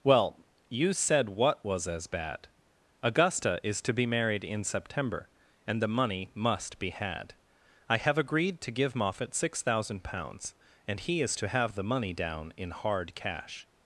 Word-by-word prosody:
"Well, -, -, +6 dB, 0.2 s
you 165 Hz, +11 st, +2 dB
said 150 Hz, -, +5 dB
what 105 Hz, +5 st, +3 dB
was 95 Hz, -4 st, -1 dB
as 85 Hz, -1 st, -5 dB
bad. 80 Hz, -4 st, -6 dB, 0.6 s
Augusta -, -, +4 dB
is 105 Hz, -1 st, -2 dB
to 125 Hz, -, +1 dB
be 125 Hz, +1 st, +2 dB
married 115 Hz, -3 st, +2 dB
in 105 Hz, 0 st, -4 dB
September, -, -, -3 dB, 0.4 s
and 105 Hz, +1 st, 0 dB
the 110 Hz, -, +2 dB
money 110 Hz, -5 st, 0 dB
must 110 Hz, -4 st, -1 dB
be -, -, -2 dB
had. -, -, -6 dB, 0.5 s
I 115 Hz, -, +5 dB
have 150 Hz, +6 st, +3 dB
agreed 160 Hz, +4 st, +2 dB
to 125 Hz, -, -5 dB
give 135 Hz, +2 st, +1 dB
Moffat 105 Hz, +5 st, -1 dB
six 165 Hz, -1 st, +1 dB
thousand 110 Hz, -5 st, 0 dB
pounds, -, -, -7 dB, 0.3 s
and 100 Hz, -1 st, -3 dB
he 170 Hz, -, 0 dB
is 110 Hz, -6 st, +2 dB
to 105 Hz, -, -2 dB
have 115 Hz, -1 st, +1 dB
the 100 Hz, -, -3 dB
money 115 Hz, -3 st, -1 dB
down 80 Hz, -2 st, -5 dB
in 90 Hz, -2 st, -7 dB
hard 95 Hz, -1 st, -2 dB
cash." -, -, -7 dB
110 Hz, 175 wpm, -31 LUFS, 95-125 Hz, 0.6 s, Well